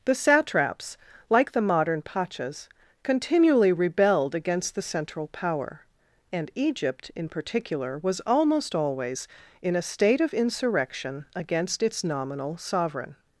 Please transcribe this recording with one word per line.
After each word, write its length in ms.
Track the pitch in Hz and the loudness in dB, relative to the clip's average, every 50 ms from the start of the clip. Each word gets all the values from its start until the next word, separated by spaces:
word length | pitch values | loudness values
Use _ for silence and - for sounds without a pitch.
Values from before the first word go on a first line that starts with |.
| _ | _
The 100 | - 262 | 0 0
satraps, 800 | - - 302 285 302 302 - - 165 143 127 - - - - - _ - - - - _ _ | 2 6 6 6 6 4 2 2 2 2 2 -2 -8 -14 -16 -16 _ -20 -20 -20 -20 _ _
like 220 | 226 240 277 - | 4 4 4 2
the 100 | - 240 | 0 0
modern 400 | 214 196 175 160 156 165 160 156 | 2 2 2 2 2 2 0 -4
pachas, 680 | 151 - - 196 180 - - - 127 131 151 - - _ _ _ _ _ _ _ _ | -4 -6 -4 -4 -4 -4 -6 -8 -8 -8 -8 -12 -18 _ _ _ _ _ _ _ _
continually 680 | - 262 254 - - 302 349 330 330 285 240 208 185 | 0 0 0 0 2 4 6 6 6 6 6 6 4
rebelled 640 | 180 165 180 175 165 - 196 202 196 156 135 143 143 | 4 4 0 0 4 4 4 4 4 2 2 0 -2
against 400 | 170 160 180 175 185 - - - | -4 -2 -2 -2 -2 -4 -6 -8
the 80 | 202 | -8
central 460 | 190 - - 165 151 - - 165 151 | -8 -4 -6 -6 -6 -6 -8 -8 -8
power, 540 | 151 - - - 175 165 147 127 - 151 - _ _ _ _ _ _ _ _ _ _ | -8 -8 -4 -2 -2 -2 -2 -4 -8 -10 -18 _ _ _ _ _ _ _ _ _ _
and 180 | - 175 156 - _ | -6 -6 -6 -6 _
Egypt, 560 | 226 269 311 262 - - 131 127 - - - - | -2 -2 -2 -2 0 -2 -4 -4 -4 -14 -14 -8
in 140 | - 165 156 | -8 -8 -6
particular, 720 | - 165 - - - 233 233 - 165 143 127 127 131 151 | -6 -8 -8 -4 -4 -4 -4 -2 -6 -4 -4 -6 -8 -4
was 200 | 170 190 185 185 | -2 -4 -4 -2
almost 520 | - - 240 294 320 302 311 302 285 - - | 0 2 2 4 4 4 2 2 -2 -2 -2
always 540 | 165 151 143 135 131 127 123 131 - - - - - - - _ _ | 0 0 0 0 -2 -4 -4 -6 -8 -10 -14 -18 -20 -20 -20 _ _
in 140 | - 180 175 | -4 -2 -2
a 80 | 175 170 | -2 -4
state 380 | - - - 208 202 247 285 | -4 0 2 4 4 4 4
of 120 | 330 302 - | 2 0 0
insurrection 920 | - 233 240 - - 262 240 208 156 131 - - - - 131 135 143 147 _ _ | 0 0 0 -2 -2 -2 0 0 0 -2 -2 -6 -10 -8 -8 -10 -10 -12 _ _
against 480 | 180 165 - 170 165 175 - - - 226 | -10 -4 -2 -2 -2 -2 -2 -2 -2 -2
its 200 | 220 - - - | -2 -2 -2 -4
nominal 540 | 170 151 139 135 135 139 139 135 147 165 | -2 -2 -2 -4 -4 -6 -6 -6 -6 -8
sovereign. 580 | 170 - - - 180 170 160 147 135 123 143 143 _ _ _ _ _ | -8 -8 -4 -2 0 0 -2 -2 -6 -8 -8 -10 _ _ _ _ _